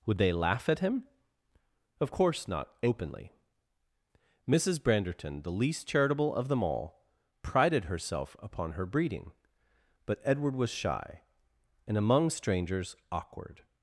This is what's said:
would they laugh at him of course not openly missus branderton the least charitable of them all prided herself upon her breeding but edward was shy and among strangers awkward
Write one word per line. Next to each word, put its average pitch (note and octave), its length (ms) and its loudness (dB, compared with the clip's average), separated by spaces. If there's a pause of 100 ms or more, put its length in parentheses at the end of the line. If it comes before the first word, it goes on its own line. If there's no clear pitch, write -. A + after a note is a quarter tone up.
would G#2+ 120 2
they F#2 160 4
laugh E2+ 340 0
at D#3+ 120 2
him A3+ 280 -2 (920)
of D3 120 0
course - 380 0
not D#2+ 380 -4
openly G#2 480 -2 (1120)
missus E3 320 2
branderton F2 640 0
the E2+ 80 -4
least B2 380 -2
charitable C#3+ 440 2
of B2+ 140 -2
them C3 160 2
all D2 420 -4 (380)
prided C3+ 420 2
herself D#2+ 540 -4
upon E2 360 -6
her F#2 120 -4
breeding A2 460 -4 (720)
but - 180 -2
edward C#3 320 0
was B2+ 160 0
shy - 520 -4 (640)
and G#2+ 120 -2
among B2+ 320 4
strangers F#2 680 -2 (160)
awkward - 540 -10 (180)